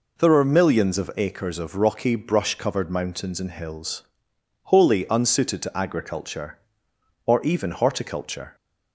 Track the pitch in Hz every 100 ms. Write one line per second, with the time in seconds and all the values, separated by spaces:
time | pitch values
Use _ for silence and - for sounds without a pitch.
0 | _ _ 170 151 139 156 175 113 98 92
1 | 90 - 98 - 95 82 82 98 107 -
2 | 123 117 - 104 104 - 110 98 85 90
3 | 90 90 95 87 92 85 82 80 80 -
4 | _ _ _ _ _ _ - 190 165 101
5 | - 117 120 - 131 92 - 92 95 82
6 | - 80 - - 73 - _ _ _ _
7 | _ _ - 120 151 175 90 82 131 -
8 | - 76 - - 69 _ _ _ _